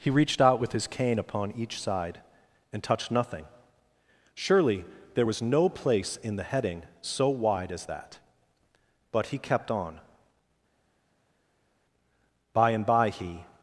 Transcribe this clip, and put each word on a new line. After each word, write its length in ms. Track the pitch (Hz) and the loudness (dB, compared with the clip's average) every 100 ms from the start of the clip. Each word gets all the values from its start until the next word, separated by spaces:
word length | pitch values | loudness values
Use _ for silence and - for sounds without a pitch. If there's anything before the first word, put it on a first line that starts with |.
He 80 | 139 | 4
reached 320 | 135 151 - | 4 2 6
out 180 | 131 123 | 6 6
with 120 | 120 | 0
his 160 | 117 - | -2 -4
cane 320 | - 123 113 | -2 0 0
upon 320 | - 107 101 | -2 -4 -4
each 280 | 113 113 - | -6 -8 -6
side, 420 | - 95 85 - - _ _ _ _ | -4 -4 -4 -10 -20 _ _ _ _
and 100 | 104 | -10
touched 280 | - 113 - | 0 0 2
nothing. 340 | 120 120 78 78 - _ _ _ _ _ _ _ | 0 0 -8 -14 -20 _ _ _ _ _ _ _
Surely, 500 | - - 190 143 98 - - - | -12 2 4 4 0 -6 -20 -6
there 140 | - | 0
was 180 | 117 107 | 0 0
no 260 | 117 143 180 | 0 2 2
place 460 | - 143 107 95 - | 0 0 0 0 -8
in 140 | 113 101 | -6 -6
the 80 | |
heading 380 | 90 135 110 85 80 _ | -2 -2 -2 -6 -12 _
so 280 | - - 135 | -10 -2 0
wide 440 | 135 110 95 90 | 2 0 0 -4
as 140 | 87 | -10
that. 340 | - 78 - - _ _ _ _ _ _ _ _ _ | -8 -10 -12 -20 _ _ _ _ _ _ _ _ _
But 180 | 113 107 | -4 -2
he 100 | 135 | -8
kept 320 | - 127 - | -2 -2 0
on. 300 | 110 85 80 - _ _ _ _ _ _ _ _ _ _ _ _ _ _ _ _ _ _ _ _ _ _ _ _ | -4 -4 -10 -20 _ _ _ _ _ _ _ _ _ _ _ _ _ _ _ _ _ _ _ _ _ _ _ _
By 180 | 113 113 | 4 4
and 160 | 110 104 | 4 2
by 220 | 117 110 | 4 2
he 320 | - 90 85 85 _ | -2 -10 -10 -16 _